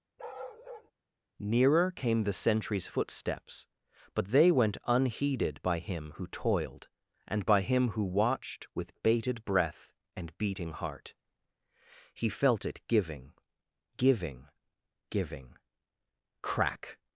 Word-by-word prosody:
Nearer 130 Hz, -, +4 dB
came 115 Hz, -10 st, 0 dB
the 100 Hz, -1 st, 0 dB
sentry's 105 Hz, +1 st, +1 dB
footsteps, -, -, -3 dB, 0.5 s
but 95 Hz, -, -1 dB
they 150 Hz, +10 st, +7 dB
went 115 Hz, -, +3 dB
unheeded 125 Hz, -, +1 dB
by 85 Hz, -2 st, +1 dB
him 85 Hz, -5 st, -7 dB
who -, -, -8 dB
toiled, -, -, -2 dB, 0.4 s
and 105 Hz, -1 st, -2 dB
by 105 Hz, -2 st, +6 dB
him 125 Hz, +2 st, +2 dB
who 110 Hz, -1 st, -2 dB
watched 105 Hz, +7 st, -1 dB
with -, -, -5 dB
bated 115 Hz, +1 st, +1 dB
breath 90 Hz, -5 st, 0 dB, 0.2 s
and 85 Hz, -3 st, -9 dB
beating 95 Hz, -5 st, -3 dB
heart. 75 Hz, -2 st, -8 dB, 1.0 s
He 115 Hz, -, -1 dB
felt 120 Hz, 0 st, +2 dB
it -, -, -6 dB
giving 80 Hz, -, 0 dB, 0.7 s
giving 85 Hz, -, +1 dB, 0.6 s
giving. 65 Hz, -2 st, -5 dB, 0.8 s
Crack! -, -, -2 dB
105 Hz, 110 wpm, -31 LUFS, 85-125 Hz, 1.0 s, they